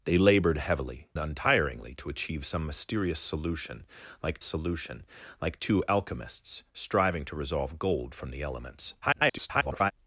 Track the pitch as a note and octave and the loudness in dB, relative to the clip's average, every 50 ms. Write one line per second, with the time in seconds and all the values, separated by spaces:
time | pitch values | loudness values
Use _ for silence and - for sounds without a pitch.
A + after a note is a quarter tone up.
0 | _ D#2+ E2+ F2+ F#2+ G2+ G2+ G2+ F2 E2+ D#2+ D2+ - - F2 C#2+ C2+ B1+ B1 C2+ | _ 4 6 8 8 8 8 8 6 4 2 2 2 0 0 0 0 -6 -8 -12
1 | - _ _ D#2 D2+ D#2 D2 - - C3 C#3 G#2 D2+ C#2 A#1+ A#1+ G1+ A#1+ C2 - | -16 _ _ -6 -4 -4 -4 -2 2 4 4 4 2 0 -2 -8 -12 -12 -14 -10
2 | - E2+ C#2+ - - - D#2+ C#2+ C2+ - - E2 D#2+ D#2 - - - - A2+ G#2+ | -8 -8 -4 -4 -4 -4 -4 -4 -2 -2 -2 -2 -2 -2 -2 -4 -2 -2 -2 0
3 | F#2+ F2 D#2+ - - - - D#2 D#2 E2+ E2 D2+ - - B1 A1+ - _ - - | 0 0 0 0 0 0 -2 -2 -2 -2 -2 -2 -4 -8 -10 -14 -16 _ -20 -18
4 | - - - _ - D#2+ D#2 - - - - D#2 D#2 F2 F2 E2 - - B1 A#1 | -18 -18 -14 _ -4 -4 -4 -2 -6 -4 -4 -2 -2 -2 -2 -2 -4 -8 -10 -14
5 | - _ - - - - - _ - E2 - _ - - G#2+ F#2 - - G2+ G2+ | -14 _ -20 -20 -18 -20 -10 _ -6 -6 -2 _ 2 4 4 4 4 4 2 2
6 | F#2+ - - B1 A1+ - - - _ - - - - _ _ - - - - G2+ | 2 -2 -8 -8 -6 -8 -8 -8 _ -6 -8 -8 -8 _ _ -4 -4 2 4 4
7 | F#2 F#2+ E2+ D#2+ C#2+ - D2+ D2+ D2 D2 E2 C#2+ C2+ C#2 D#2+ D#2+ - F#2+ F2 C2+ | 4 4 2 -2 -6 -6 -4 -4 -2 -2 0 0 0 -2 -4 -2 0 2 2 2
8 | B1 A#1+ - - - C2 B1+ C2+ D2 C#2+ C2 A#1+ A#1+ A#1+ - - - - - _ | -2 -6 -10 -10 -10 -8 -6 -6 -6 -6 -6 -6 -8 -10 -6 -4 -4 -4 -4 _
9 | - C#3 C#3+ - D3+ C#3+ - - - - - C#3 - - - - G2 G2 _ _ | 0 0 2 4 2 2 2 0 -8 -2 0 0 0 0 0 0 0 0 _ _
10 | _ | _